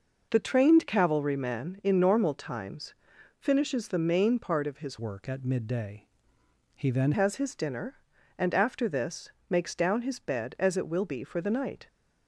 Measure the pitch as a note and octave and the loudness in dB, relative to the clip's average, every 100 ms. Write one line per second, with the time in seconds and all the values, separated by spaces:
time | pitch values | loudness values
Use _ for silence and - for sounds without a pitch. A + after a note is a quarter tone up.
0 | _ _ _ A3 - C4 C#4 E4 - G#3+ | _ _ _ 0 2 4 8 6 6 2
1 | F3 D3+ C#3+ C#3 B2 A#2 D3+ G3 G3 F#3+ | 4 4 0 0 -2 -2 -6 -4 2 4
2 | F3+ A3 F3+ C#3 - A#2+ G2 C#3+ - _ | 4 4 2 -2 -6 -6 -6 -10 -16 _
3 | _ - - _ - C#4 C#4+ B3+ - F3 | _ -20 -20 _ 0 0 2 -4 -2 -2
4 | E3 F3 G#3 B3 - D#3 D3 C3+ C#3+ - | 2 2 2 0 -2 -2 -2 -6 -12 -8
5 | A2 G2 - C3+ B2+ C3 A2 B2 G#2 G#2 | -8 -8 -8 -6 -2 -2 -2 -4 -6 -10
6 | _ _ _ _ _ _ _ _ C#3 B2 | _ _ _ _ _ _ _ _ -2 2
7 | C3+ G#3 G3 - C#4 - D3+ B2 G#3+ _ | 2 2 0 0 -6 -4 -6 -4 -8 _
8 | _ _ _ - F3+ - A#3+ - A3+ C#3+ | _ _ _ -4 0 2 0 0 -2 0
9 | C3 - - _ _ F3 E3+ - F3 A3+ | -2 -6 -16 _ _ -2 -2 -2 0 0
10 | A#3+ B3+ - B2+ A#2 - F#3+ F3+ D#3+ F3 | -2 -6 -4 -4 -4 0 0 0 -2 -4
11 | G3 C3 A#2 F3 F#3 A#3+ C4 - - _ | -4 -6 -6 -4 -2 -2 -4 -8 -18 _
12 | _ _ | _ _